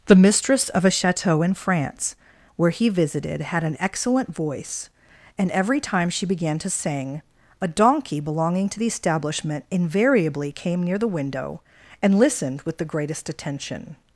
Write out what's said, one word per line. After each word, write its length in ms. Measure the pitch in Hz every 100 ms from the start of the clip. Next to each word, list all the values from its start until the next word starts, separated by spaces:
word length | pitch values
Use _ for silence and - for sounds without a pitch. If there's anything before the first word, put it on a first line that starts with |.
| -
The 80 |
mistress 540 | 190 190 214 - 269 -
of 140 | 190
a 80 | 185
chateau 500 | - 185 180 196 156
in 120 | 170
France 600 | 190 - 175 135 - - - _ _ _
where 160 | - 170
he 180 | - 226
visited 520 | 180 156 147 156 151
had 220 | 147 170
an 140 | 160 139
excellent 560 | 190 - 247 254 247
voice, 540 | 165 156 131 - - - _ _ - - -
and 120 | 180
every 280 | 185 190 285
time 300 | - 190 175
she 160 | -
began 340 | 180 180 165 156
to 100 | 190
sing, 520 | - 175 143 135 147 _ _ _ _
a 60 | 185
donkey 520 | 160 226 302 - 151
belonging 480 | 147 156 160 180 196
to 100 | -
the 80 | 226
establishment 760 | - 180 160 151 - 156 147 -
invariably 800 | 185 170 185 247 254 160 143 143
came 320 | - 175 180
near 160 | 175 196
the 80 | 233
window, 540 | 170 139 131 139 156 _ _ - -
and 160 | 202 196
listened 420 | 277 - 139 139
with 140 | - -
the 80 |
greatest 440 | 160 156 147 156 -
attention. 680 | 151 151 139 - 107 - 156 _